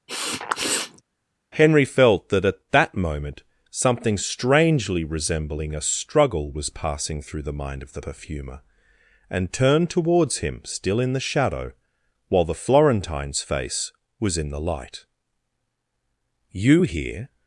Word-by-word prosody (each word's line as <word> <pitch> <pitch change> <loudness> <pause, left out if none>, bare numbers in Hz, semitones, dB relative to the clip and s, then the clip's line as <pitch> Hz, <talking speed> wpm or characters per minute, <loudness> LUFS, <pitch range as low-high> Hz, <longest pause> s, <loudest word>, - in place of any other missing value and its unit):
Henry 155 -2 +6
felt 130 0 +4
that - - +1
at - - -2
that - - +4
moment 75 -5 -5 0.3
something 120 -4 0
strangely 125 - +2
resembling 75 -1 -4
a 75 - -8
struggle 105 - +1
was 75 0 -6
passing 75 -1 -5
through 75 0 -10
the 75 0 -8
mind 70 0 -9
of - - -19
the - - -10
perfumer, 65 -4 -12 0.7
and 90 0 -3
turned 150 +6 +3
towards 170 -5 +2
him, 60 - -6
still 100 +5 -3
in 130 +1 0
the 135 - -1
shadow, 65 - -2 0.6
while - - +3
the - - -4
Florentine's 95 - +2
face - - -4 0.3
was 100 -6 -1
in 75 -2 -4
the 70 +1 -8
light. 80 -5 -7 1.5
"You 140 - +5
here 80 - -4
85 Hz, 125 wpm, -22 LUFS, -, 1.5 s, Henry